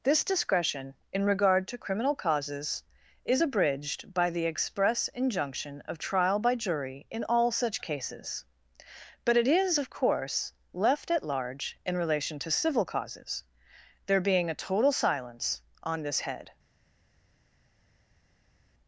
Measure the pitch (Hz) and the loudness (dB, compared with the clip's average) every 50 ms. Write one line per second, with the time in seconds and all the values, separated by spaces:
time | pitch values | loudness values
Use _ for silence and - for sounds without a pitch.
0 | _ 262 311 302 - - 381 - - - 196 180 170 - - 139 135 135 135 _ | _ 4 4 4 2 0 0 0 2 2 0 2 2 -2 -4 -6 -8 -10 -14 _
1 | _ _ - 196 202 202 202 190 202 190 185 190 190 - - - - - 190 208 | _ _ -4 0 2 2 2 4 4 4 4 2 0 -2 -10 -10 -6 -4 -2 0
2 | 240 277 294 - - 175 156 147 139 143 147 143 151 - - - _ _ - - | 0 -2 -2 0 0 0 0 0 0 -4 -6 -6 -4 -6 -6 -8 _ _ -20 -20
3 | - - - _ _ - 254 262 339 285 247 208 170 147 139 139 147 143 - - | -20 -20 -20 _ _ 0 2 2 2 2 2 2 4 4 2 0 -4 -8 -8 -8
4 | - 160 - 180 175 180 170 170 165 165 156 - - - _ 202 196 214 240 - | -10 -4 0 0 0 2 0 0 0 0 -2 -2 -6 -6 _ 2 2 2 2 0
5 | - - - 240 254 262 208 185 147 139 135 - - 147 143 - - - 170 - | -4 -4 -2 -2 -2 0 0 0 -2 -2 -4 -8 -8 -8 -10 -10 -8 -8 -8 -6
6 | - - - 190 180 185 196 208 214 240 254 233 - 196 160 147 135 131 131 139 | -4 0 2 4 4 4 2 4 4 2 2 2 0 0 0 0 -2 -4 -6 -10
7 | - _ - 226 233 - 233 233 233 240 226 - 262 226 208 - - - 151 139 | -12 _ -6 -6 -2 2 2 2 4 2 2 0 -2 -2 -2 -4 -4 -4 -4 -4
8 | 123 - - - - - - - - _ _ _ _ _ _ - - - - - | -4 -8 -10 -10 -10 -10 -10 -10 -12 _ _ _ _ _ _ -20 -20 -20 -20 -20
9 | - - - _ _ 240 233 240 233 247 311 370 381 381 320 294 269 - - - | -20 -20 -20 _ _ 4 4 4 6 6 4 4 4 2 0 -2 -2 -4 -2 0
10 | 269 214 139 127 135 139 - - - - _ _ _ _ - 180 196 233 277 - | 2 2 2 2 -2 -4 -4 -6 -6 -8 _ _ _ _ -4 0 2 2 2 2
11 | - - 339 320 - 151 139 135 123 123 131 143 - - - _ _ 180 180 180 | 0 -2 -2 0 0 -2 -2 -2 -2 -4 -6 -6 -8 -10 -10 _ _ -2 0 0
12 | 175 160 156 151 - - 156 147 - 170 - - - 320 277 254 185 - - 135 | 2 2 0 0 0 -4 -6 -6 -4 -4 -2 0 0 2 2 2 0 2 -2 -4
13 | 110 101 - - 98 - - - - _ _ _ _ _ - - - - _ _ | -4 -4 -12 -14 -10 -10 -10 -10 -10 _ _ _ _ _ -20 -20 -20 -20 _ _
14 | _ - 196 190 180 202 190 180 175 170 160 - - - 190 202 240 285 269 - | _ 0 2 2 4 4 4 4 2 0 -2 -4 -2 0 2 4 4 4 4 4
15 | - 196 151 135 123 120 120 120 - - - - _ _ _ _ - 160 165 160 | 2 2 0 0 -4 -8 -10 -6 -4 -4 -4 -6 _ _ _ _ -4 -4 -4 -2
16 | 151 147 143 - - 156 127 - 80 - - _ _ _ _ _ _ _ _ _ | -2 -2 -2 -2 -4 -4 -8 -8 -12 -18 -20 _ _ _ _ _ _ _ _ _
17 | _ _ _ _ _ _ _ _ _ _ _ _ _ _ _ _ _ _ _ _ | _ _ _ _ _ _ _ _ _ _ _ _ _ _ _ _ _ _ _ _
18 | _ _ _ _ _ _ _ _ _ _ _ _ _ _ _ _ _ | _ _ _ _ _ _ _ _ _ _ _ _ _ _ _ _ _